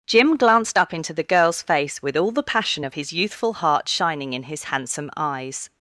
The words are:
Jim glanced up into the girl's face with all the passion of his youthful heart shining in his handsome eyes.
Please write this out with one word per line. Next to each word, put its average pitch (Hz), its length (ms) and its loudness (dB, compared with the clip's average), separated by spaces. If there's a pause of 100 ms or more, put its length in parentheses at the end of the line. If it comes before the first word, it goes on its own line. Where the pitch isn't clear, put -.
Jim 269 280 6
glanced 226 440 4
up 180 160 2
into 160 200 -8
the 156 100 -2
girl's 170 380 4
face 147 400 0
with 139 140 -4
all 185 160 2
the 277 120 0
passion 156 420 -2
of 135 120 -8
his 147 200 -8
youthful 208 420 -2
heart 151 320 2
shining 147 460 -2
in 127 100 -6
his 147 220 -10
handsome 139 500 -4
eyes. 135 540 -6 (240)